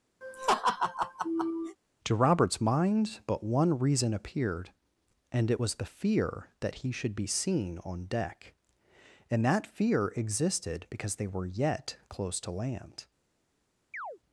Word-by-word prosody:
To 115 - +3
Robert's 135 +2 +6
mind 200 - +3
but - - -2
one 145 +6 +4
reason 130 -3 +3
appeared, 95 - -3 0.6
and 120 -1 +2
it 120 - +1
was 115 -5 +1
the - - -6
fear 205 0 -1
that - - -3
he 130 - -4
should 120 -3 -3
be 105 - -3
seen 100 - 0
on 90 0 -8
deck. 115 +5 -5 0.8
And 115 -1 +3
that 190 - +4
fear 225 +1 +2
existed 120 - -1
because 115 -5 -4
they 105 0 -4
were 95 -1 -5
yet 130 +12 -1
close 95 -1 -3
to - - -7
land. 120 +8 -6
120 Hz, 125 wpm, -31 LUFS, 100-150 Hz, 0.8 s, Robert's